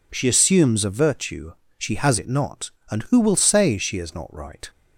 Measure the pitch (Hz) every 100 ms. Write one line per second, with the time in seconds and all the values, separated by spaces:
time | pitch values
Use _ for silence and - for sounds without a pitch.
0 | _ - 127 - - 190 143 110 101 101
1 | 156 - - 78 80 - _ _ - 104
2 | 143 104 92 135 123 - - _ _ 107
3 | - 247 220 185 - 208 190 101 - 98
4 | 82 85 71 - 73 - - _ _